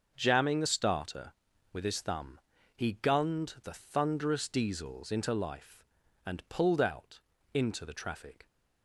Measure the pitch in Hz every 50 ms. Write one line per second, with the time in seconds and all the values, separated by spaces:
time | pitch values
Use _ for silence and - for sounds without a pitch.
0 | _ _ _ - - 123 127 127 135 147 147 151 156 - - - - 107 90 76
1 | 76 - - 67 64 - _ _ _ _ _ _ _ _ - 92 90 104 98 -
2 | - - 87 78 71 67 65 - _ _ _ _ _ _ _ - 123 117 101 -
3 | - 135 139 147 151 160 165 160 160 147 - - _ - - - - - - 143
4 | 147 151 156 147 147 151 151 143 - - - 131 117 104 95 80 - 67 64 65
5 | 71 - 107 110 110 - 117 107 95 80 69 69 - - - - _ _ _ _
6 | _ _ _ _ _ 92 90 87 - _ - - 165 180 175 147 131 98 76 64
7 | _ _ - - _ _ _ _ _ _ - 143 127 113 98 - - 78 76 -
8 | - 95 82 - - 71 - _ - _ _ _ _ _ _ _